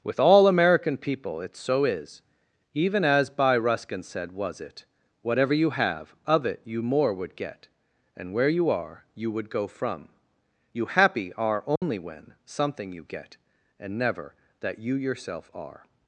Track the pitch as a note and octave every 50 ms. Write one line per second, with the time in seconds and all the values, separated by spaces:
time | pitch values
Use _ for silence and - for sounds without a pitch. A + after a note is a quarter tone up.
0 | _ A2 - - B2+ E3 G3 G3+ G3 G3 F#3 F3 E3+ F3+ F3+ E3 - E3 C#3 -
1 | - C#3+ C3+ C3 - G2 D#2+ D#2+ F2+ F2+ _ - - - B2+ C3+ C#3+ B2+ G2 E2
2 | C#2+ - - - _ _ _ _ _ _ _ _ _ _ _ D3 E3+ G3 G3 G#3
3 | F3 D3 C#3+ C#3+ C#3 B2+ - - C3+ C3 B2+ A#2+ A2+ A#2+ A2+ A2 - - A2 F#2
4 | E2+ - - F#2+ F2 F2 F#2 G2 G2+ F2+ E2 - D#2 C#2+ - - - _ _ _
5 | _ _ _ _ _ A#2 A#2 B2+ C3+ C3 D3 D#3 D#3+ D#3 - C#3 A#2+ F#2+ E2 D#2
6 | D#2 _ - _ _ - D#3 D#3+ C3 A2 F2 - _ A#2 A2+ A2+ A2+ A#2+ C3+ D3
7 | D3 A#2 G2 F2+ F#2 E2 _ - G2+ D#2+ - _ - _ _ _ _ _ _ _
8 | _ _ _ - F#2 F2+ F#2+ A#2 C3 D3 E3 F3 E3+ D3+ A2 F2 E2 D#2 D#2+ -
9 | _ _ _ G#2+ A2 A#2 G#2 A2+ G#2+ G#2+ - A2+ G#2 F#2+ - - B2+ A#2 F#2+ D2
10 | D2 - _ _ _ _ _ _ _ _ _ _ _ _ _ A#2 A2+ - - F3+
11 | G3 F#3+ - A#2 F#2+ F2+ - - A2+ A2 G#2+ G#2 - C#3 D3 - F3+ D#3+ A#2 F#2+
12 | E2 E2+ D#2 D#2 - - - _ _ - - - D3 D3 C#3 - G#2 F#2+ F2+ E2+
13 | D#2 - - D#2+ D2 - - _ _ _ _ _ _ _ _ _ G2+ G2 G2+ A2+
14 | B2+ A#2+ F#2+ E2+ D2 C#2+ _ _ _ _ _ _ - G2 F2+ G#2 A2 A#2+ C3 C#3
15 | C3+ C3 B2 - - - F2+ D#2+ - _ - F#2 D#2+ C#2 C#2 C#2 - _ _ _
16 | _